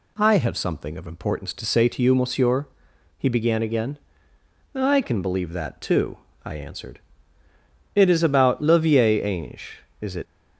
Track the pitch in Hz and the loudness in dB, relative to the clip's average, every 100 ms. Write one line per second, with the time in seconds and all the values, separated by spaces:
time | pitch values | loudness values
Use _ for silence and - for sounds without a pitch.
0 | _ - 214 208 104 - 92 78 76 80 | _ 0 2 4 2 -2 -4 -4 -8 -8
1 | 87 82 107 104 90 - 104 120 117 - | -10 -6 -4 -4 -6 -10 -2 2 0 2
2 | 123 131 127 - 123 131 147 _ _ _ | 2 2 0 0 0 0 -4 _ _ _
3 | _ _ 135 117 113 110 113 113 117 147 | _ _ -2 0 0 0 -2 -2 -4 -8
4 | _ _ _ _ _ _ _ 269 262 285 | _ _ _ _ _ _ _ -4 0 0
5 | - 110 92 92 87 85 76 - - 165 | 0 -2 0 -2 -4 -6 -8 -10 0 0
6 | 64 - _ _ - 76 71 - 65 - | 0 -8 _ _ -10 -10 -10 -12 -14 -16
7 | _ _ _ _ _ _ _ _ _ - | _ _ _ _ _ _ _ _ _ 2
8 | 190 165 160 139 131 - 151 165 160 143 | 4 4 2 4 2 2 2 4 4 4
9 | 113 107 104 90 71 - - - _ _ | 4 2 0 -4 -6 -12 -18 -20 _ _
10 | 104 90 - _ _ | -8 -8 -10 _ _